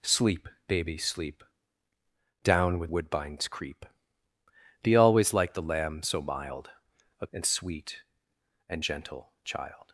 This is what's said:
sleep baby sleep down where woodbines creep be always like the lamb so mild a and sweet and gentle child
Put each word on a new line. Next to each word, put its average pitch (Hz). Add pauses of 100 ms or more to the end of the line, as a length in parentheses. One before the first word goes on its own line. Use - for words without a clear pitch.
sleep 104 (200)
baby 82
sleep - (1000)
down 90
where 82
woodbines 78
creep - (1000)
be 113
always 113
like 92
the 92
lamb 80
so -
mild 69 (480)
a -
and -
sweet - (640)
and 82
gentle 73 (100)
child -